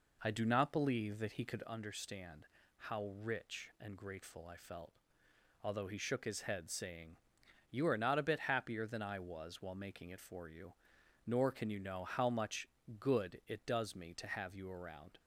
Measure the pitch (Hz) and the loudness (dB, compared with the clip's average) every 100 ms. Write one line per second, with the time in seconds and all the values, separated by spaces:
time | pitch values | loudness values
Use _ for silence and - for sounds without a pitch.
0 | _ _ 110 110 113 120 147 156 143 120 | _ _ 2 4 6 8 6 6 4 4
1 | 107 107 107 - 120 110 - 113 104 - | 2 0 -2 -2 -2 -4 -4 -4 -4 -6
2 | - 101 90 78 - _ _ _ - 110 | -6 -6 -8 -12 -16 _ _ _ -4 -2
3 | 101 98 107 107 - - - _ 110 98 | -2 -2 0 -2 -2 -10 -10 _ -10 -8
4 | 98 95 - - 85 87 - 85 85 _ | -6 -8 -10 -12 -12 -12 -10 -10 -10 _
5 | _ _ _ _ _ _ 107 104 95 104 | _ _ _ _ _ _ -2 0 -2 -2
6 | - 131 113 101 - 98 80 - 95 82 | 0 0 0 -2 -2 -2 -2 -4 -4 -6
7 | 80 - _ _ - - _ 117 160 110 | -12 -16 _ _ -20 -20 _ 2 4 6
8 | 117 143 151 151 - 131 - 110 110 110 | 6 4 4 2 4 2 2 -2 -2 -2
9 | 101 98 90 82 80 87 95 95 98 - | -2 -4 -4 -6 -8 -6 -6 -6 -8 -8
10 | 87 92 - 90 85 80 90 - _ - | -12 -12 -10 -8 -8 -10 -14 -14 _ -20
11 | _ _ - 120 131 - 110 104 95 92 | _ _ 2 4 4 4 -2 -2 -2 -4
12 | 90 - 123 117 107 - - _ - 110 | -2 4 4 4 0 -2 -6 _ -14 -2
13 | 135 123 92 - - 113 - 117 107 98 | 4 6 4 -6 -8 -6 2 2 2 -4
14 | 85 87 107 - 92 98 95 90 87 76 | -8 -8 -4 -4 -4 -6 -6 -4 -6 -8
15 | 85 - | -12 -18